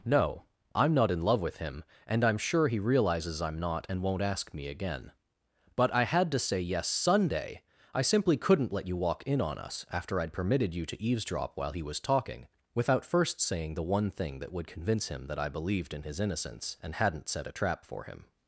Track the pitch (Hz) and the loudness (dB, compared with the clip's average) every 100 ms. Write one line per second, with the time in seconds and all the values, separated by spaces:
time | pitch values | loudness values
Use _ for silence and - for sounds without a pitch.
0 | 113 139 80 - - _ _ - 147 151 | 4 4 4 -2 -14 _ _ 2 4 6
1 | 110 87 87 117 85 - 78 67 - - | 4 4 2 2 0 -4 -8 -8 -14 -20
2 | - 117 117 107 - 165 151 110 104 135 | -2 2 4 2 0 2 2 2 2 4
3 | 98 85 82 78 80 80 85 82 - 92 | 4 2 -2 -4 -4 -2 -2 -2 -2 -2
4 | 95 95 101 95 - 80 71 69 95 69 | 0 0 0 -2 -6 -8 -8 -6 -4 -6
5 | - _ _ _ _ _ _ - 123 123 | -10 _ _ _ _ _ _ 0 2 2
6 | 123 170 180 135 - 95 87 90 - - | 2 2 2 0 0 -2 0 -2 -2 0
7 | - 202 180 78 - - _ _ _ - | 4 4 4 0 -4 -12 _ _ _ -2
8 | 135 214 190 147 - 185 120 95 90 90 | 2 4 4 2 4 4 4 -2 -2 0
9 | 87 85 - 139 82 71 - - - - | 0 0 0 0 0 -2 -8 -12 -6 -6
10 | - 92 82 - 92 135 101 85 80 - | -2 -2 -2 -2 0 2 0 -2 -6 -4
11 | 110 120 - 80 67 - 76 80 76 73 | -2 0 0 -4 -4 -4 -4 -4 -6 -6
12 | - 135 - 60 - _ _ 117 120 131 | 0 0 0 -12 -14 _ _ -2 2 2
13 | - 175 165 - - 87 80 78 82 98 | 4 2 2 0 -2 -2 -2 -4 0 2
14 | 104 - 80 67 - 87 82 - 85 110 | 2 -2 -4 -4 -6 -6 -8 -4 0 0
15 | - 69 67 73 73 78 85 101 82 76 | -2 -8 -6 -4 -4 -2 0 -2 -2 -8
16 | 76 78 104 82 67 57 - - 92 - | -8 -2 -2 -2 -6 -8 -12 -10 -10 0
17 | 107 78 - - 71 - 95 78 - 52 | 0 0 -6 -8 -8 -2 -2 -2 -6 -12
18 | - 50 50 _ | -12 -16 -20 _